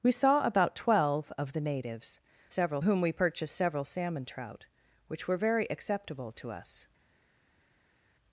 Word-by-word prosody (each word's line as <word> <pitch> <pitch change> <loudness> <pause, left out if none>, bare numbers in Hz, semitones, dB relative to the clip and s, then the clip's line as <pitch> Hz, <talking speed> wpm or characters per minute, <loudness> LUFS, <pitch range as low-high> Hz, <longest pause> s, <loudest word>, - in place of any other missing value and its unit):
We 250 - +7
saw 270 +4 +5
about 195 -7 +3
twelve 150 -9 +3
of 140 -1 -4
the 160 - -3
natives, 130 -6 -4 0.3
several 170 -6 +1
whom 195 0 +4
we 170 -1 +3
purchased 160 -3 0
several 170 -6 +1
salmon 165 -2 -3
trout, - - -11 0.4
which 160 - -8
were 185 0 +2
very 220 +2 +2
acceptable 155 - -4
to - - -11
us. - - -9
170 Hz, 145 wpm, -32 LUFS, 145-200 Hz, 0.4 s, We